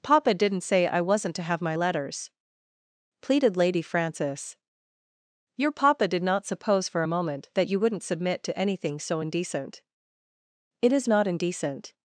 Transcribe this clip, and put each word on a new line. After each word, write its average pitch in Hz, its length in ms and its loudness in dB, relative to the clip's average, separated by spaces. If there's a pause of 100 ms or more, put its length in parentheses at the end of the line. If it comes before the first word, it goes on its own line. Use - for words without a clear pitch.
"Papa 294 320 4
didn't 196 280 0
say 185 260 2
I 175 140 0
wasn't 185 360 0
to 180 60 -6
have 165 180 -2
my 160 140 -2
letters," 170 580 -4 (880)
pleaded 262 360 2
Lady 180 240 2
Frances. 160 760 -4 (1000)
"Your 294 140 2
papa 285 360 2
did 175 160 0
not 185 240 0
suppose 190 420 0
for 165 140 -2
a 165 40 0
moment 160 500 -4
that 185 140 2
you 190 120 -2
wouldn't 208 240 0
submit 180 400 -4
to - 140 -6
anything 180 420 -2
so 160 200 -4
indecent." 160 640 -6 (1000)
"It 247 100 6
is 269 160 2
not 208 180 4
indecent." 175 680 -4 (180)